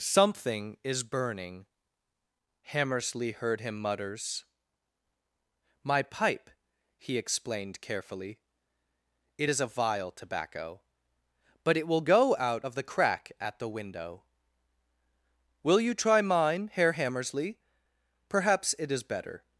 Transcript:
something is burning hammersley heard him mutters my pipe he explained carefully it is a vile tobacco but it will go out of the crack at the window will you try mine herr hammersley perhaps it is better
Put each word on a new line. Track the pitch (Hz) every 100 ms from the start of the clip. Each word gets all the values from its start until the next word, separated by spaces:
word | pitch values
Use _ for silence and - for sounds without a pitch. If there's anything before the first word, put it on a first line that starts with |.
something | - - 202 202 127 107 107 104
is | 135 131
burning | 113 135 123 101 90 92 98 _ _ _ _ _ _ _ _ _
hammersley | - 147 139 127 - 120 117
heard | 104 117 110
him | 113 107
mutters | 104 101 101 107 - - - _ _ _ _ _ _ _ _ _ _ _ _ _
my | 139 143
pipe | 131 - 214 - - _ _ _ _ _
he | - 123
explained | - - 127 107 98 92
carefully | - 104 - 95 95 107 _ _ _ _ _ _ _ _ _ -
it | 147
is | 135
a | 123
vile | - 113 104 92
tobacco | - 92 90 80 - 82 92 _ _ _ _ _ _ _ _
but | - 160
it | 160
will | 160
go | 160 202 269 220
out | 123 117
of | 131
the | 123
crack | 123 - 139 90 - -
at | 107 -
the | 117
window | 110 101 90 85 87 _ _ _ _ _ _ _ _ _ _ _ _ _ _
will | 147 196
you | 233
try | 240 220 220
mine | 196 175 156 175 208
herr | - 165
hammersley | 156 131 127 127 139 175 226 _ _ _ _ _ _ _
perhaps | 202 190 190 - -
it | 151
is | 131
better | - 98 90 85 _